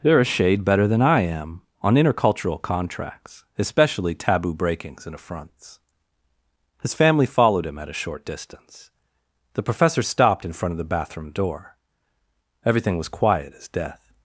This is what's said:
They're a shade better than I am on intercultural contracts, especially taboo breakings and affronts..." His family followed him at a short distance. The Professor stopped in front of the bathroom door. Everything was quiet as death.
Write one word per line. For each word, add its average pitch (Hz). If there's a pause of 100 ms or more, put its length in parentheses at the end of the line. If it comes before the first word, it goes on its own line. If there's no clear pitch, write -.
They're 151
a 123
shade 95
better 98
than 113
I 139
am 82 (220)
on 104
intercultural 120
contracts, - (140)
especially 101
taboo 87
breakings 82
and 82
affronts..." - (1040)
His -
family 156
followed 107
him 73
at 76
a -
short -
distance. - (640)
The -
Professor 160
stopped 110
in 82
front 87
of 82
the 78
bathroom 80
door. 85 (880)
Everything 110
was 80
quiet 78
as -
death. - (140)